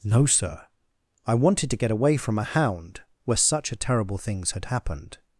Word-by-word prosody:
"No, 115 +6 +4
sir. 140 - +2 0.6
I 115 - +2
wanted 155 +4 +3
to 125 - -2
get 120 -2 -1
away 140 +7 +2
from 110 -4 -3
a - - -2
hound 95 - -2 0.2
where 120 -3 0
such 155 +1 +3
a - - -6
terrible 110 -5 -2
things 95 -4 -4
had 100 -3 -10
happened." 120 - -8
115 Hz, 190 wpm, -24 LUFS, 105-135 Hz, 0.6 s, No